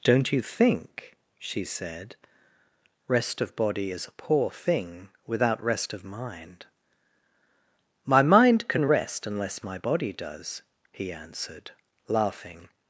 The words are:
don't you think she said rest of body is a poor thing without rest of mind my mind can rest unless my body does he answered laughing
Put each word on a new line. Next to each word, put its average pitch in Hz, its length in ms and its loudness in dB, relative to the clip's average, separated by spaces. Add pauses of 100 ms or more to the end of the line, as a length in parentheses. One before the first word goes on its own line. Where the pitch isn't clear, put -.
don't 131 280 6
you 135 100 2
think - 720 0 (220)
she - 260 -8
said 87 520 -10 (920)
rest - 340 0
of 107 140 -4
body 101 360 -2
is 87 180 -8
a - 60 -20
poor 139 360 0
thing 92 600 -4 (180)
without 113 360 2
rest 113 300 -2
of 95 120 -12
mind 98 600 -12 (1400)
my 135 180 6
mind 226 440 6
can 156 180 2
rest 139 420 0
unless 101 380 -6
my 95 140 -8
body 120 360 -2
does 80 500 -12 (300)
he 92 200 -8
answered 80 600 -14 (360)
laughing 92 600 -2 (220)